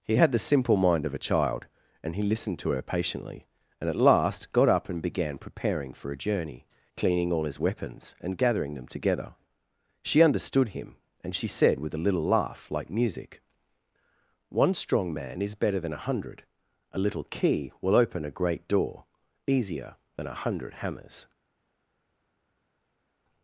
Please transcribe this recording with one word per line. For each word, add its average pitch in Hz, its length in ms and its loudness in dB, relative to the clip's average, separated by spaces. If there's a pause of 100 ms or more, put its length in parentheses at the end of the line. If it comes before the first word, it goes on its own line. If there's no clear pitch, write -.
He 110 120 0
had 151 160 6
the 120 80 2
simple 123 380 4
mind 87 280 4
of 71 80 -2
a 69 60 -6
child, 69 480 0 (340)
and 82 140 -6
he 104 80 -2
listened 104 360 -2
to 80 120 -2
her 67 100 0
patiently, 53 640 -4 (340)
and 85 80 -2
at 95 200 4
last 95 440 4
got 127 160 4
up 92 220 2
and 87 100 -4
began 80 380 -2
preparing 76 560 -4
for - 180 -8
a 71 60 -6
journey, 82 480 -4 (320)
cleaning 87 340 2
all 80 140 0
his 71 140 -4
weapons, 76 600 -4
and 90 180 -4
gathering 101 360 0
them 64 140 -10
together. 82 480 -2 (680)
She - 220 4
understood 131 460 4
him, 67 260 -10 (280)
and 90 120 -4
she - 120 -2
said, 98 320 4
with 76 140 -4
a 80 100 -4
little 92 200 2
laugh 92 480 0
like 76 180 -4
music:" 90 540 -4 (1040)
One 139 240 2
strong 98 400 0
man 69 260 -6
is 101 140 -2
better 101 260 0
than 80 140 -4
a 71 100 -8
hundred, 98 420 -6 (480)
a - 60 -2
little 95 260 0
key 90 480 -2 (100)
will 95 140 4
open 110 280 2
a 73 60 -4
great 87 380 -2
door 78 380 0 (420)
easier 98 480 -2 (200)
than 76 120 -8
a 65 60 -8
hundred 82 400 -4
hammers. - 520 -8 (2250)